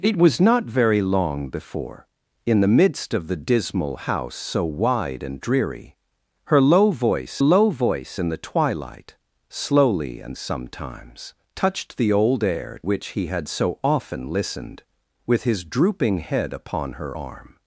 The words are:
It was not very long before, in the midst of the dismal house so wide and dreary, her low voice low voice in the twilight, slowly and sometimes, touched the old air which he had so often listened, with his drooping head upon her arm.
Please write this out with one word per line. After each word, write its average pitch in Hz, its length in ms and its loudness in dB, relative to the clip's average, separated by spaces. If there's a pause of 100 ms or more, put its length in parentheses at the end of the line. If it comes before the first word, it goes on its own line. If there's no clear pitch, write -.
It 202 160 2
was 165 240 6
not 226 220 4
very 110 400 2
long 82 460 0
before, 65 580 -10 (360)
in 113 180 4
the 98 120 6
midst 165 400 2
of 85 140 -4
the 90 80 -2
dismal 82 640 -2
house 69 360 -6
so - 320 -4
wide 80 560 -2
and 67 180 -8
dreary, 71 560 -4 (500)
her 147 140 4
low 175 300 6
voice 117 540 0
low 185 300 6
voice 113 520 -2
in 87 100 0
the 80 80 -2
twilight, 78 800 -4 (340)
slowly 92 680 0
and 62 180 -10
sometimes, 60 1000 -10 (200)
touched - 420 -4
the 110 160 2
old 107 300 2
air 67 380 -4
which 95 280 -4
he 95 180 -4
had 82 200 -4
so - 380 -2
often 76 480 -2
listened, 69 500 -6 (440)
with 120 180 0
his 107 180 0
drooping 117 560 0
head 82 340 -4
upon 71 420 -6
her 73 220 -8
arm. 64 420 -12 (100)